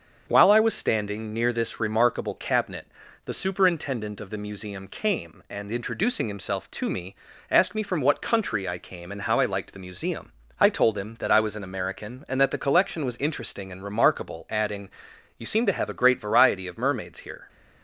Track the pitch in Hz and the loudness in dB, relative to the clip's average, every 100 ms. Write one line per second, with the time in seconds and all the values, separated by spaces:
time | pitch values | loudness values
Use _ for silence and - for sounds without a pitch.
0 | _ _ _ 120 180 214 226 - - 110 | _ _ _ 6 8 6 4 0 0 0
1 | 104 104 110 110 120 117 117 - 110 110 | 0 -4 -4 0 0 0 -4 -2 0 4
2 | 120 120 107 95 - 123 117 87 - - | 4 2 -6 -6 -2 -2 0 -10 -12 -20
3 | - - - 123 190 190 185 165 - 123 | -20 -12 -8 -4 -4 2 2 2 -4 -4
4 | 104 104 98 104 104 101 107 98 95 - | -4 -6 -8 -6 -6 -6 -6 -8 -10 -4
5 | 214 147 85 - - 104 101 117 - 113 | -2 -2 -6 -18 -12 -8 -4 -4 -4 0
6 | - - 117 101 - 98 - - 247 107 | 0 0 -4 -4 -4 -4 -4 -6 -4 -4
7 | 90 - - - _ 143 185 214 208 170 | -6 -14 -20 -20 _ 2 2 -2 -2 2
8 | 135 - - 226 - 101 92 90 - 90 | 2 2 0 0 0 -4 -4 -6 -8 -12
9 | 87 101 98 120 123 95 - 98 92 90 | -8 -6 0 2 2 -2 -4 -12 -10 -6
10 | 175 120 - _ - - 208 - 117 101 | -4 -4 -10 _ -20 2 2 4 2 2
11 | 104 113 107 107 110 107 95 95 92 - | -6 -4 4 4 4 -4 -6 -4 -4 -4
12 | 107 127 - 127 135 139 139 156 196 180 | -10 -12 -4 2 2 2 2 2 2 -2
13 | 135 - 143 - - - 95 92 101 107 | -4 -2 -4 -4 -8 -8 -10 -8 -4 4
14 | 139 147 90 82 - 107 107 101 98 - | 4 4 -8 -10 -6 -2 -2 -4 -8 -18
15 | - - _ _ 117 220 233 - 104 90 | -20 -20 _ _ -2 0 2 0 -4 4
16 | 123 127 107 113 127 95 92 95 131 127 | 4 4 2 6 6 4 -6 -2 -2 -2
17 | 87 - 78 78 - _ _ _ | -6 -12 -14 -14 -16 _ _ _